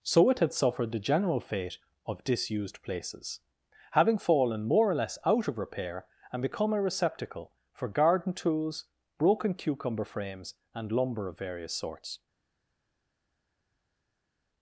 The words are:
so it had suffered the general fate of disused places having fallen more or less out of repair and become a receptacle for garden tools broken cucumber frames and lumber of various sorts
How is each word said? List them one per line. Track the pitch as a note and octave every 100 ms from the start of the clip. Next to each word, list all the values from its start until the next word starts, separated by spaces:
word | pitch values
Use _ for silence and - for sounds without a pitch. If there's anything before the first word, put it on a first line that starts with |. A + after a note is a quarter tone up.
so | - E3 F#3
it | -
had | D#3
suffered | - C3 - A2+
the | A2
general | G2+ D#3 G3 C3+
fate | - G2+ F#2 - _ _
of | - G2
disused | - B2 - G#2+ G2+ -
places | - A2+ - - - - _ _ _ - -
having | D3+ F#3 A3
fallen | - D3+ B2 A2
more | G#2+ F3 A3
or |
less | D3+ A2 -
out | D#3+ A#3 -
of | A2+
repair | G2 - F2+ F2+ - _ -
and | B2+
become | C3 - G#3+
a | G#3+
receptacle | F#3+ - E3+ - - - E2 _ _
for | - A#2+
garden | G2+ D#3 F#3 F3+
tools | F3+ F3 D#3 D#3 D#3 - _ _ _
broken | E3 G#3+ F#3
cucumber | F3+ D#3 C#3 B2+ A2
frames | G#2 G#2+ G2 F#2+ - - _
and | A#2 G#2+
lumber | A2+ C3 A2 F#2+
of | E2
various | F#2 F2 E2
sorts | - F2 D#2 - - _ _ _ _ _ _ _ _ _ _ _ _ _ _ _ _ _ _ _ _ _ _ _ _